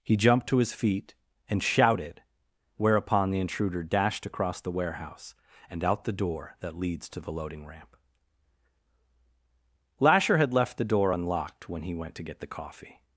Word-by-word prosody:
He 110 - +3
jumped 120 +3 +5
to 130 - +2
his 120 -2 +2
feet 100 -3 -2 0.3
and - - -1
shouted, - - +3 0.5
whereupon 105 -2 +2
the 95 - -1
intruder 90 -1 -3
dashed 100 +5 0
across - - -4
the 90 - -6
warehouse 90 -2 -7 0.3
and 85 0 -8
out 100 +4 +1
the 115 - -3
door 95 -5 -5
that 85 -3 -9
leads 85 -3 -5
to - - -10
the - - -9
loading 75 -1 -9
ramp. 75 +2 -19 2.0
Lasher 155 +6 +6
had 145 -5 +3
left 125 -1 +1
the 120 - -1
door 100 -3 +2
unlocked 90 -1 -3
when 85 -2 -8
he 90 +1 -7
went 80 -1 -8
to - - -10
get - - -12
the - - -11
coffee. - - -14
95 Hz, 170 wpm, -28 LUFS, 85-110 Hz, 2.0 s, Lasher